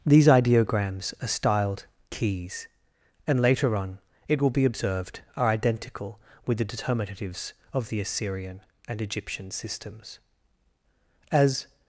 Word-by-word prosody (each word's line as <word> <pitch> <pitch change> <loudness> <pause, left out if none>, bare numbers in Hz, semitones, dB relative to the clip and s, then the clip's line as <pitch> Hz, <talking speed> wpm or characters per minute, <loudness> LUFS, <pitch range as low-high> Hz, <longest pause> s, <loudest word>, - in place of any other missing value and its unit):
These 150 0 +9
ideograms 115 - +5
are - - -3
styled 100 -2 0 0.2
"keys," 95 -4 -4 0.6
and 140 -3 +3
later 125 -1 +4
on 95 -1 -5 0.3
it 150 -1 +1
will 140 - +5
be 135 +1 +2
observed 95 -6 -2 0.2
are 125 -4 +2
identical 110 -2 -3 0.2
with 120 -3 0
the 115 0 -3
determinatives 100 -6 -4 0.2
of 125 -5 -2
the 110 -2 -3
Assyrian 95 -2 -5 0.3
and 115 -2 -5
Egyptian 100 -2 -6
systems. 110 0 -8 1.1
As 140 -2 +4
110 Hz, 120 wpm, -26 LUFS, 100-125 Hz, 1.1 s, These